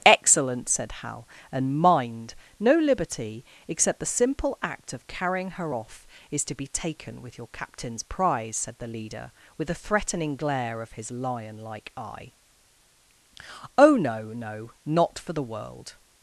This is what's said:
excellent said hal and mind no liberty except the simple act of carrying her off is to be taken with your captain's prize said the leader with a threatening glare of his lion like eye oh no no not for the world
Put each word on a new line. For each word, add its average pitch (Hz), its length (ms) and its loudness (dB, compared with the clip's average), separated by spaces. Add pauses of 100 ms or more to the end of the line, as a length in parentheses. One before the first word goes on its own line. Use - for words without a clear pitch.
excellent 135 600 6
said 113 240 -2
hal 113 360 -12 (240)
and 135 260 0
mind 123 580 4 (240)
no 254 180 6
liberty 160 680 0 (220)
except 170 320 0
the 156 60 -8
simple 269 580 0
act - 300 -8
of 131 140 -12
carrying 185 440 -4
her 165 240 -4
off - 340 -10 (240)
is 147 140 -2
to 143 100 -6
be 139 120 -8
taken 123 540 -8
with 123 160 -16
your 120 120 -14
captain's - 540 -10
prize 123 540 -2
said - 220 -8
the 120 80 -10
leader 113 460 -10 (240)
with 156 120 -4
a 170 60 -2
threatening 170 640 -2
glare 123 440 -2
of 113 120 -10
his 113 180 -12
lion 120 480 -6
like 110 380 -12
eye 107 360 -12 (1400)
oh 294 200 12
no 110 360 0
no 110 380 -8 (140)
not 165 340 4
for - 140 -8
the 151 100 -2
world 120 540 -10 (260)